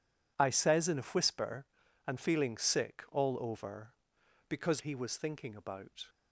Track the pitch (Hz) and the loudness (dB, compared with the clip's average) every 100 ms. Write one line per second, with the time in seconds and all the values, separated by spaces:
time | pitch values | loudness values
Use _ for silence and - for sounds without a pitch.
0 | _ _ _ - 139 - 160 160 165 147 | _ _ _ 0 2 4 4 4 4 -2
1 | - 185 - - 104 117 - _ _ _ | 0 0 0 0 -4 -4 -12 _ _ _
2 | - 127 - 160 131 110 - 151 113 - | -6 -2 2 2 2 2 2 2 0 -6
3 | - 143 139 127 117 110 101 101 113 _ | -4 0 2 2 -2 -4 -6 -8 -14 _
4 | _ _ _ _ _ 151 180 151 151 135 | _ _ _ _ _ -2 0 0 -2 -4
5 | 123 - 156 151 127 104 104 98 95 - | -4 -2 -4 -6 -10 -8 -8 -8 -10 -14
6 | - _ _ | -16 _ _